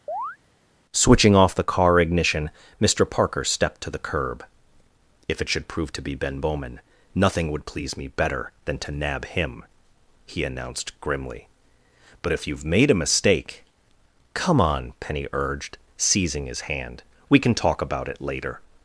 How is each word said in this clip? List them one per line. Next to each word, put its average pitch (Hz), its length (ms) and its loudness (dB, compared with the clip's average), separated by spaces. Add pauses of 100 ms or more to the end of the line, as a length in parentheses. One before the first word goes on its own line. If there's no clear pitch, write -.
(920)
Switching 110 440 6
off 95 180 6
the - 100 0
car 87 360 4
ignition, 82 480 0 (320)
Mister 104 240 4
Parker - 400 0
stepped - 380 -2
to - 80 -8
the 76 80 -8
curb. 64 440 -4 (880)
"If - 140 -4
it - 80 -6
should - 180 -4
prove 78 240 -6
to - 100 -10
be 69 120 -6
Ben 69 260 -6
Bowman, 69 420 -4 (320)
nothing 92 380 2
would 73 160 -6
please 78 320 -8
me 71 80 -10
better 67 460 -4 (140)
than 71 120 -4
to - 140 -10
nab 73 320 -4
him," 71 400 -4 (600)
he - 180 -6
announced 64 560 -8
grimly. 71 480 -6 (760)
"But 82 120 0
if - 120 -6
you've 69 180 -6
made 107 280 4
a 92 100 4
mistake" - 640 0 (680)
"Come 165 260 2
on," 69 400 0
Penny 71 320 -6
urged, 69 460 -6 (200)
seizing 73 480 0
his - 240 -10
hand. 62 320 -6 (260)
"We 139 120 8
can 123 160 4
talk - 260 0
about 65 260 -4
it - 140 -10
later." 65 380 -6 (240)